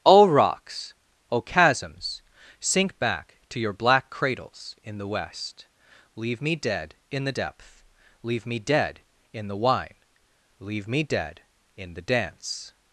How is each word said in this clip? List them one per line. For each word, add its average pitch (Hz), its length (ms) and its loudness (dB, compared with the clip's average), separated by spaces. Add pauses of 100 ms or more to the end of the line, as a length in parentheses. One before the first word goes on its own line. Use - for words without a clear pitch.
O 196 240 10
Rocks! - 680 0 (360)
O 120 100 -2
Chasms! - 800 0 (360)
sink 190 380 -2
back 104 380 -4 (140)
to 123 100 -8
your 107 140 -2
black 120 360 4
cradles - 760 -8
in 107 140 -12
the 101 100 -8
West! - 600 -10 (480)
Leave 113 260 -6
me 156 140 -4
dead 98 400 -6 (160)
in 135 140 -6
the 135 60 -2
depth! - 540 -8 (400)
Leave 117 240 -4
me 117 140 -4
dead 107 400 -2 (320)
in 107 160 -10
the 101 80 -6
wine! 110 380 0 (680)
Leave 101 260 -8
me 135 160 -2
dead 90 380 -4 (360)
in 90 180 -14
the 90 60 -12
dance - 720 -6 (200)